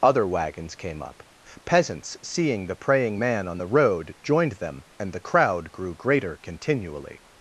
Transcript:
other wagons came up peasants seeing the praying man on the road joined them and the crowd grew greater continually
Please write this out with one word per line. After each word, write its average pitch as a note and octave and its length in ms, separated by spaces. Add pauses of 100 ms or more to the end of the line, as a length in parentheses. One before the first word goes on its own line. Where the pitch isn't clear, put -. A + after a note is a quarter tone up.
other B2+ 220
wagons E2 480
came D#2 300
up B1+ 180 (420)
peasants D3+ 600
seeing C3 420
the F2+ 100
praying A#2+ 460
man A2 300
on F2 100
the F2+ 100
road G2+ 560
joined D3 380
them D2 240 (140)
and G2 120
the F2+ 140
crowd F#2+ 460
grew F#2 240
greater A2+ 420
continually E2+ 880 (180)